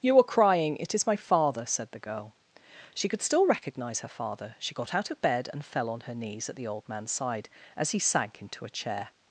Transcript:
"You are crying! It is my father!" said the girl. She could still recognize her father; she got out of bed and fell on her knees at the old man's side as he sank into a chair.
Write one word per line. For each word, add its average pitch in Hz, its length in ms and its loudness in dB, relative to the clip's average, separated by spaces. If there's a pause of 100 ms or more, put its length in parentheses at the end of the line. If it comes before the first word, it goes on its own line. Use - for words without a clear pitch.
"You 254 140 8
are 247 180 6
crying! 180 420 6
It - 180 -6
is 208 100 0
my 214 100 2
father!" 147 520 2
said - 240 -6
the 113 80 -12
girl. 107 340 -10 (640)
She - 120 -2
could 208 140 -2
still 349 240 4
recognize 127 540 -2
her - 80 -8
father; 107 500 -8
she - 160 -10
got 123 220 -6
out 202 160 -2
of 302 100 -6
bed 127 320 2
and 143 100 -6
fell 117 280 -2
on 117 100 -6
her 120 140 -10
knees 113 340 -8
at 135 60 -10
the 127 120 -8
old 107 220 -8
man's 107 220 -8
side 120 380 -4 (280)
as 156 140 -2
he 208 80 -2
sank - 420 -2
into 104 240 -12
a 110 40 -10
chair. 101 400 -6 (220)